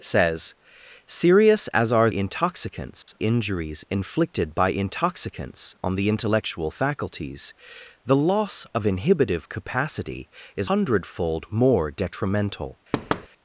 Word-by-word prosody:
says: 80 -1 +2 0.5
"Serious 210 +5 +6
as 115 +1 +3
are 115 0 +6
intoxicants 100 -2 -2
injuries 100 -9 -2
inflicted 100 - -2
by 95 -1 +3
intoxicants 100 0 -2
on 90 +1 -2
the 100 +2 +1
intellectual 105 -6 0
faculties, 130 - -2 0.5
the 135 +3 +4
loss 195 +8 +2
of 115 -2 -2
inhibitive 95 - +1
capacity 65 0 -4 0.2
is - - -2
hundredfold 90 - -1
more 110 - +3
detrimental. 100 -3 -4
105 Hz, 100 wpm, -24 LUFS, 85-130 Hz, 0.5 s, Serious